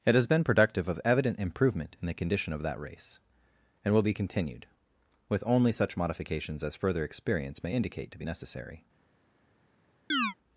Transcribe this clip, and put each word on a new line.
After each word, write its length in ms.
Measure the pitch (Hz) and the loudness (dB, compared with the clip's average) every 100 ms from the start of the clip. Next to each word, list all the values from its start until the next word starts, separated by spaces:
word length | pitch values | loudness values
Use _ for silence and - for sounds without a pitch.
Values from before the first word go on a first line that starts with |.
It 120 | - | 6
has 100 | 120 | 4
been 180 | 120 160 | 4 2
productive 440 | 160 110 107 - 87 | 4 6 4 2 -2
of 120 | 82 | -2
evident 320 | 117 123 131 95 | 2 2 2 -2
improvement 580 | 92 - 135 85 76 - | -6 2 2 2 -8 -6
in 60 | 85 | -6
the 80 | |
condition 380 | 82 87 95 - | -2 0 0 -2
of 100 | 76 | -4
that 160 | 76 65 | -4 -6
race, 400 | 73 - - - _ _ _ _ _ _ | -10 -12 -16 -18 _ _ _ _ _ _
and 80 | 104 | 2
will 80 | 107 | 4
be 140 | 104 | 2
continued, 500 | 104 101 - 78 60 - _ _ _ _ _ _ | -2 -2 -2 -4 -8 -18 _ _ _ _ _ _
with 140 | 101 | -2
only 260 | 113 123 120 | 2 4 4
such 260 | 104 101 - | 2 -2 0
modifications 680 | 87 82 - 78 - 76 | -2 -2 -4 -4 -4 -6
as 120 | 76 | -6
further 280 | - 95 82 | -2 -2 0
experience 580 | 73 - - 92 69 - | -4 -4 -2 -2 -4 -8
may 140 | 90 | -4
indicate 380 | 120 95 - 60 | -2 -2 -6 -12
to 60 | 73 | -10
be 80 | |
necessary. 600 | 76 85 - 65 60 - _ _ _ _ _ _ _ _ _ _ _ _ _ 277 226 - _ | -8 -6 -8 -10 -12 -16 _ _ _ _ _ _ _ _ _ _ _ _ _ 0 0 -4 _